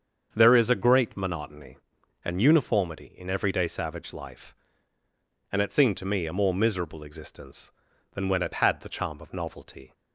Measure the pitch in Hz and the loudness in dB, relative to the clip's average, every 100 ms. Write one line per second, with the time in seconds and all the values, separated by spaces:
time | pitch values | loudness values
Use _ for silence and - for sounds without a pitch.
0 | _ _ _ 110 113 123 110 110 120 131 | _ _ _ 4 6 8 4 2 4 4
1 | 123 - 95 82 73 73 69 69 _ _ | 2 -4 -4 -4 -6 -12 -16 -18 _ _
2 | _ _ - 90 123 160 - 107 87 78 | _ _ -6 2 4 4 2 -2 0 -6
3 | - - 92 95 101 95 87 - 82 82 | -12 -12 -6 -2 -2 0 -2 -2 -6 -6
4 | - 80 69 64 - _ _ _ _ _ | -10 -10 -10 -12 -20 _ _ _ _ _
5 | _ _ _ _ _ 101 101 - 131 95 | _ _ _ _ _ -2 0 4 2 2
6 | 95 101 80 90 98 92 113 92 85 82 | -2 -2 -2 0 0 2 0 0 -4 -6
7 | 76 78 73 - 69 - - _ _ _ | -12 -12 -14 -14 -14 -14 -16 _ _ _
8 | _ - 95 92 87 - 113 82 - - | _ -4 0 0 -2 2 0 0 -8 -6
9 | 85 76 80 92 85 - - 69 65 _ | -6 -6 -10 -6 -6 -8 -16 -18 -20 _
10 | _ | _